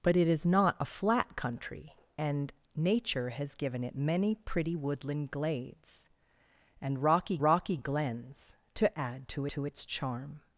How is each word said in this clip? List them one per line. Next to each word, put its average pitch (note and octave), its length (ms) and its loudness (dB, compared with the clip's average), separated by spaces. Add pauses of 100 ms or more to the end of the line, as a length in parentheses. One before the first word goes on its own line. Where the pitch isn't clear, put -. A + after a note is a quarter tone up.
But F3 140 4
it F3 100 6
is E3 180 2
not F#3 340 4
a - 60 0
flat - 500 0
country, - 600 -6 (220)
and C#3+ 360 0 (220)
Nature D#3 560 0
has C#3+ 240 -6
given B2 280 -2
it A#2+ 120 -6
many F3 400 2
pretty E3 400 -2
woodland C#3+ 540 -2
glades C#3+ 800 -6 (720)
and C3+ 220 -2
rocky E3+ 380 4
rocky E3 340 4
glens C3+ 800 -4 (200)
to - 220 2
add C3 320 -6
to C#3 200 -4
to C#3+ 160 -4
its - 200 -8
charm. C3+ 560 -6 (160)